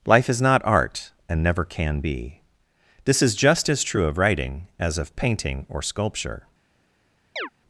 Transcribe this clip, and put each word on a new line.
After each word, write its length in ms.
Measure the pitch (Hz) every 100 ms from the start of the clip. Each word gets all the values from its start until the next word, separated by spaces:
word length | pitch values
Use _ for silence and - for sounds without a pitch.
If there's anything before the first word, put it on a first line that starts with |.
| -
Life 220 | 113 131
is 120 | 120
not 200 | 131 131
art 460 | - 98 58 - - _ -
and 140 | 80
never 200 | 85 87
can 380 | 80 - 78 73
be. 420 | 78 65 60 - _ _ _ _ _ _
This 160 | - 135
is 140 | 131
just 340 | 104 135 165 -
as 140 | 143
true 240 | - 107 80
of 120 | 76
writing 500 | 101 85 65 71 87 -
as 180 | 82 80
of 200 | 78 -
painting 500 | 131 107 - 67 -
or 140 | 76
sculpture. 680 | - - 107 - 64 53 _ _ _ _ _ _ _ _ _ - 932 _